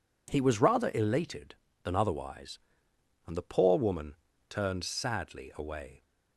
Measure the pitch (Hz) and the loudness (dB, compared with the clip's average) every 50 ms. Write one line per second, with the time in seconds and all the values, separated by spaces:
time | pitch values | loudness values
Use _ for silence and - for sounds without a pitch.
0 | _ _ _ _ _ - - 143 127 135 117 101 131 170 233 262 226 - - 117 | _ _ _ _ _ -2 -2 2 4 4 4 6 6 6 6 4 0 0 0 2
1 | 107 104 113 147 180 - - 73 71 - - _ _ _ _ _ _ 87 90 95 | 2 2 2 0 -2 -4 -10 -14 -14 -16 -20 _ _ _ _ _ _ -2 0 2
2 | 107 104 80 69 67 67 62 62 69 - - - _ _ _ _ _ _ _ _ | 2 2 0 -2 -6 -10 -12 -14 -16 -16 -18 -18 _ _ _ _ _ _ _ _
3 | _ _ _ _ _ - 82 87 - _ - - 180 185 180 165 123 104 90 82 | _ _ _ _ _ -6 -6 -6 -6 _ 2 4 6 6 6 4 4 0 0 -2
4 | 76 73 73 _ _ _ _ _ _ _ - 107 101 95 92 92 - - - - | -6 -10 -14 _ _ _ _ _ _ _ -4 -2 -2 -2 -2 -4 -6 -6 -6 -4
5 | - 127 117 98 80 - - 65 65 - - - 76 76 76 76 71 65 69 - | -4 -2 -2 -4 -4 -8 -10 -14 -14 -14 -10 -10 -8 -8 -8 -8 -10 -14 -18 -20
6 | _ _ _ _ _ _ _ | _ _ _ _ _ _ _